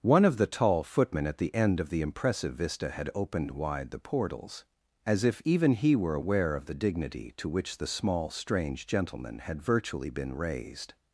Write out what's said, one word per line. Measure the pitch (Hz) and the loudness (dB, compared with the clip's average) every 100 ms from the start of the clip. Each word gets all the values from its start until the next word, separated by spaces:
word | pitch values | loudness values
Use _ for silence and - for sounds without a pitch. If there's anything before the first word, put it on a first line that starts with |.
One | 107 160 | 6 8
of | 202 117 | 6 6
the | 101 | 0
tall | - 113 85 | 4 4 4
footmen | 78 - 127 76 73 | 2 0 2 2 -2
at | 76 | 0
the | 87 | -2
end | 113 107 87 | 2 2 2
of | 76 | 0
the | 82 | -2
impressive | 76 - 131 - 76 | -2 0 -2 0 -4
vista | 62 85 - 69 | -4 -4 -4 -6
had | - 73 | -6 -6
opened | - 101 87 71 | -4 -4 -2 -4
wide | 67 76 71 65 | -4 -4 -4 -8
the | - | -12
portals, | - 139 92 64 - - _ _ _ _ - | -4 -2 -2 -6 -12 -16 _ _ _ _ 0
as | 101 120 | 4 4
if | - | 2
even | - 170 156 | 0 4 4
he | 113 151 | 4 4
were | 135 85 76 | 4 2 0
aware | 85 101 85 73 | 2 2 2 -2
of | - | -4
the | 71 | -2
dignity | 107 85 69 62 57 - | 0 0 -4 -8 -12 -8
to | 82 | -4
which | 90 - - | -2 -4 -8
the | 76 | -6
small | - 104 87 78 | -2 0 0 -2
strange | - - 101 76 67 - | -8 -2 -2 -2 -6 -2
gentleman | 104 90 60 60 58 | -2 -2 -6 -10 -10
had | - 76 | -8 -6
virtually | 76 117 - 78 69 | 0 0 0 -8 -6
been | 64 67 65 | -6 -6 -4
raised. | 82 67 57 - - _ _ | -4 -4 -8 -14 -16 _ _